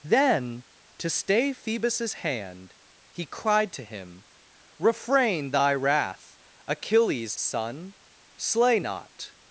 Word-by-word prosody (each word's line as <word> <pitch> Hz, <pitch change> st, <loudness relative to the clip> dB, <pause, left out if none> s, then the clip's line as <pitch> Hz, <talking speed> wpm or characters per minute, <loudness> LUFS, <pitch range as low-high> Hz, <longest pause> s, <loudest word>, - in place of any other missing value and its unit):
Then, 150 Hz, -, +2 dB, 0.3 s
to 165 Hz, -, -4 dB
stay 230 Hz, -, +2 dB
Phoebus' 235 Hz, -1 st, -2 dB
hand, 95 Hz, -, -6 dB, 0.4 s
he 175 Hz, -, -7 dB
cried 215 Hz, +5 st, +1 dB
to 130 Hz, -, -8 dB
him: 95 Hz, -5 st, -14 dB, 0.5 s
"Refrain 225 Hz, -, +2 dB
thy 140 Hz, 0 st, +4 dB
wrath: 140 Hz, -7 st, -1 dB, 0.3 s
Achilles' 210 Hz, -, +1 dB
son 145 Hz, -, -4 dB, 0.4 s
Slay 235 Hz, 0 st, +3 dB
not! -, -, -8 dB
165 Hz, 100 wpm, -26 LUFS, -, 0.5 s, thy